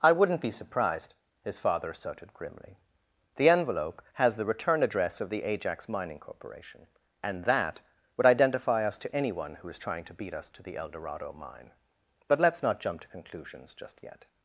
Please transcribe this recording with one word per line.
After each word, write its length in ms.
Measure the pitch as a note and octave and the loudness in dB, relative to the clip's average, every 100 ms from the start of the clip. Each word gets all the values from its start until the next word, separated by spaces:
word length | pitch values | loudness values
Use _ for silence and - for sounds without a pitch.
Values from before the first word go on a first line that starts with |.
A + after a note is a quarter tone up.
"I 100 | D#3+ | 8
wouldn't 280 | E3+ F#3+ F3 | 6 4 4
be 80 | A#2 | -2
surprised," 640 | - - B2+ G2+ D#2+ - _ _ _ | -6 -6 0 0 0 -8 _ _ _
his 160 | G#2+ F#2 | -10 -2
father 320 | G2+ E2+ E2 | 0 0 -4
asserted 420 | D#2+ - D2 G2 | -8 -10 -12 -16
grimly. 460 | - D#2+ - - G2 _ _ _ _ _ | -12 -12 -12 -20 -20 _ _ _ _ _
"The 140 | - C#3+ | 4 6
envelope 520 | F3 D3 F2 D#2 - _ | 6 2 -2 -4 -8 _
has 240 | - B2+ A2 | 2 2 2
the 80 | |
return 400 | G#2 A2 - D#3+ | -2 -2 0 2
address 340 | B2+ G2+ F2 - | 2 2 -2 -2
of 100 | G2 | -6
the 140 | G#2+ | -4
Ajax 460 | G#2 G#2 F#2+ E2+ - | -2 -2 -4 -6 -6
Mining 320 | G#2 F2+ D2 | -6 -6 -10
Corporation, 680 | - - - - - - - _ _ _ | -16 -16 -16 -16 -18 -20 -20 _ _ _
and 220 | G2+ F#2 | -6 -2
that 360 | F#2 C3 E2 - _ _ _ - | 2 2 0 -6 _ _ _ 6
would 100 | B2+ | 6
identify 580 | B2 C3+ B2 - A2+ | 8 6 4 0 0
us 120 | G#2+ - | 0 -4
to 160 | - | -6
anyone 400 | C#3+ C#3 E2+ D2+ D#2 | -2 -2 -4 -8 -10
who 120 | F2 | -14
is 100 | D#2+ | -10
trying 260 | - E2+ | -8 -8
to 100 | E2+ | -10
beat 220 | F2 G2 | -12 -10
us 160 | D#2+ - | -10 -12
to 120 | - | -16
the 140 | F#2+ D#2+ | -12 -10
El 140 | D#2 | -10
Dorado 420 | D#2+ D#2 D2+ D2 | -10 -10 -10 -10
mine. 400 | D2 D2+ B1 A#1+ _ _ _ _ _ _ | -12 -16 -16 -20 _ _ _ _ _ _
But 120 | C#3+ | 4
let's 220 | E3+ E3 | 4 2
not 180 | B2+ G#2 | -2 0
jump 200 | G#2 E2+ | -4 -6
to 80 | - | -12
conclusions 680 | F2+ - E2+ D2+ B1+ C#2 | -18 -14 -14 -14 -18 -20
just 280 | - - - | -18 -18 -16
yet." 240 | - - - _ | -20 -20 -20 _